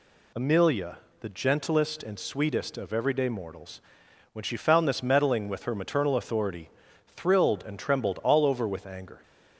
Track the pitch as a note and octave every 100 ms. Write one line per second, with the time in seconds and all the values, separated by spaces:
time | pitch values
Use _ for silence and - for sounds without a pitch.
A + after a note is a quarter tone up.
0 | _ _ _ A#2 C3+ D#3+ E3+ A2+ E2+ -
1 | _ _ A2 - C3 D3 - D#3 D3+ -
2 | A2 G#2 - C#3+ D3+ A#2 - - F#2 A2
3 | B2+ B2+ B2+ A2 E2 D#2+ D2+ - _ _
4 | _ - _ - - A#2+ - E3 D#3+ B2+
5 | B2+ C#3 C#3+ A#2 G2+ G2 - G#2+ F#2 C#3+
6 | D3 C3 - A2+ G2+ E2+ D#2+ - _ -
7 | _ - F3 F#3+ D3+ G2+ - G2+ - C#3
8 | A2 F2+ B2 D3+ D3 B2 A2 F#2+ G2 F#2+
9 | F#2 - _ _ _